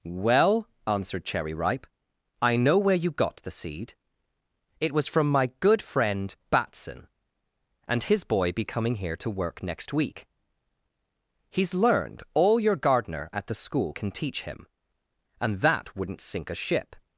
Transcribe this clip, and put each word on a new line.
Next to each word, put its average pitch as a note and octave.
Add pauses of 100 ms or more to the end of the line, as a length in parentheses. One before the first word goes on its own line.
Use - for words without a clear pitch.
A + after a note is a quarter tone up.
"Well," B2+ (200)
answered G2+
Cherry D#2+
Ripe, F2 (560)
"I A#2+
know C3+
where G3
you F3
got -
the F#2
seed. E2+ (840)
It D#3
was D3
from D3
my C3+ (120)
good G#3
friend, G2+ (140)
Batson. - (800)
And A#2+
his G#3
boy F2+
be G#2+
coming A#2
here F2+
to -
work F#2+
next -
week. C#3+ (1300)
He's F#3
learned D#3 (100)
all G3+
your G#3
gardener G#2
at G2+
the A2+
school G2
can G2+
teach -
him, - (760)
and G#2
that D3
wouldn't F#2+
sink -
a E2+
ship. - (220)